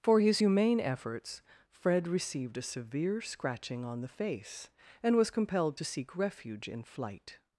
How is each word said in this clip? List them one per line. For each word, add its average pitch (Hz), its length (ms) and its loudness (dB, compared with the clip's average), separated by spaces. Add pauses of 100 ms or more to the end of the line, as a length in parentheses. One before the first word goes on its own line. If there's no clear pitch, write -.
For 220 160 8
his 208 200 6
humane 214 440 4
efforts - 600 -6 (300)
Fred 180 360 2
received 135 520 -2
a 123 40 -6
severe 151 600 -4
scratching 123 600 -6
on 120 200 -6
the 127 120 -10
face, - 540 -8 (340)
and 233 140 4
was 226 140 4
compelled 185 480 0
to 156 80 -6
seek 143 320 -8
refuge 175 520 -4
in 117 140 -8
flight. - 560 -12 (200)